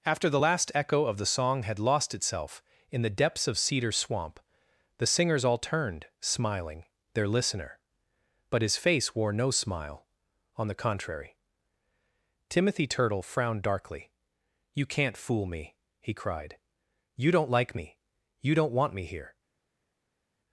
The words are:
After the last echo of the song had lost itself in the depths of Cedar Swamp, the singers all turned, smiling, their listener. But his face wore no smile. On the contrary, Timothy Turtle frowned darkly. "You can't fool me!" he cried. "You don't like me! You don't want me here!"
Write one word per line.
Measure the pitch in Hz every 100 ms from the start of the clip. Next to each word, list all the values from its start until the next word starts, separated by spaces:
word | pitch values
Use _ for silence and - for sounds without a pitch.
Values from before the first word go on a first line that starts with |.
After | - 156 170
the | 139
last | 156 175 -
echo | 147 143 147
of | 147 101
the |
song | 104 - 127 135
had | 107 104
lost | 113 143 -
itself | 104 - 92 73 - _ _ _
in | 127
the | 113
depths | 101 147 - -
of | 107
Cedar | - 135 120
Swamp, | - - 107 80 - _ _ _ _ _ -
the | 120
singers | - 175 151
all | 123 120
turned, | - 160 131 78 - _
smiling, | - - 110 101 82 78 - _ _
their | 113 104
listener. | 117 - 101 73 - _ _ _ _ _ _ _
But | 120
his | 107 -
face | - 160 -
wore | 113 107
no | 104 -
smile. | - - 87 73 73 _ _ _ _ _
On | - 107
the |
contrary, | 95 117 101 - 78 73 _ _ _ _ _ _ _ _ _ _ _ _
Timothy | 175 196 - 147
Turtle | - 117 101
frowned | - - 120 107
darkly. | 101 98 - 71 - _ _ _ _ _ _
"You | -
can't | 139 - 139 98
fool | - 113
me!" | 95 82 76 _ _ _
he | -
cried. | 107 104 82 76 - _ _ _ _ _
"You | - 139
don't | 170 139
like | 120 127
me! | - 80 _ _ _ _ _
You | 131
don't | 156 151
want | 120 147
me | 95
here!" | 82 87 - _ _ _ _ _ _ _ _ _ _ _ _